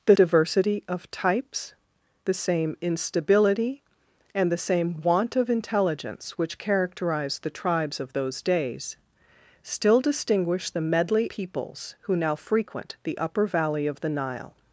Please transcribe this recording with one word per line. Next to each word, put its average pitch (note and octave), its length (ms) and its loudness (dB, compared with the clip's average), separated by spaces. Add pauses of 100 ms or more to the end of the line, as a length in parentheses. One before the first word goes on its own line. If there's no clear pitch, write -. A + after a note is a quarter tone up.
The G#3 80 10
diversity F#3+ 720 4
of F3+ 260 -8
types, - 640 -4 (520)
the F#3+ 80 0
same E3 480 -2
instability G3+ 1000 0 (520)
and F#3 180 2
the E3+ 60 -2
same E3+ 440 0
want F3+ 320 2
of B3 140 2
intelligence G3 880 -2
which E3 200 -2
characterized F3+ 840 -2
the D#3 80 -4
tribes D#3+ 500 -2
of C3 120 -8
those C3+ 300 -4
days, C#3 560 -2 (640)
still A3 400 4
distinguish F#3+ 680 0
the E3 120 -4
medley E3+ 500 0
peoples - 760 -8
who F#3 140 0
now D#3+ 180 2
frequent - 680 -4
the D#3+ 120 -6
upper G3+ 300 -2
valley D3+ 400 0
of D3 140 -4
the D#3 100 -4
Nile. C3 460 -6 (180)